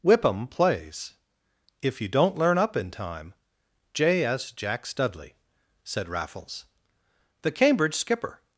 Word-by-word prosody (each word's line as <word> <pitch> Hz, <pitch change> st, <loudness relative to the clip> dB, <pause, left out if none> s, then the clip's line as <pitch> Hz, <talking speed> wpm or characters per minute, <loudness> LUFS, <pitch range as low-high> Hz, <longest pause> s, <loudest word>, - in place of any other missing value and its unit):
Whipham 120 Hz, -, +5 dB
plays 130 Hz, -, 0 dB, 0.7 s
if 135 Hz, -2 st, -2 dB
you 110 Hz, -, -3 dB
don't 180 Hz, -, +3 dB
learn 175 Hz, +2 st, +4 dB
up 215 Hz, +3 st, +2 dB
in 90 Hz, -, -2 dB
time. 85 Hz, 0 st, -10 dB, 0.6 s
J. 170 Hz, +3 st, +3 dB
S.'" 130 Hz, 0 st, -2 dB
"Jack 120 Hz, -, -5 dB
Studley," -, -, -4 dB, 0.5 s
said -, -, -5 dB
Raffles, -, -, -8 dB, 0.7 s
"the 160 Hz, -, 0 dB
Cambridge 250 Hz, -, +4 dB
skipper." 235 Hz, +6 st, -2 dB
155 Hz, 125 wpm, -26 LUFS, 110-185 Hz, 0.7 s, Whipham